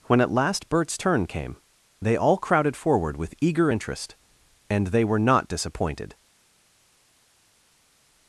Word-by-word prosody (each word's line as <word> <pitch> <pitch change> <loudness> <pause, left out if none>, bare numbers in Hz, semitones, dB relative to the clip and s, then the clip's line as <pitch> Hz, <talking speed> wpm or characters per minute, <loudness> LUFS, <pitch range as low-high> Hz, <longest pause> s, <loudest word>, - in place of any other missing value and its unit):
When 125 0 +5
at 125 - +1
last 135 - 0
Bert's 165 0 0
turn 180 - +1
came, - - -9 0.4
they 110 +3 +2
all 155 +10 +3
crowded 150 -6 +1
forward 75 -3 0
with 80 - -8
eager 165 -1 +3
interest, 115 -7 -4 0.5
and 100 -1 0
they 115 +5 +2
were 110 0 +1
not 130 +4 +4
disappointed. - - -6
125 Hz, 130 wpm, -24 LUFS, 105-155 Hz, 0.5 s, When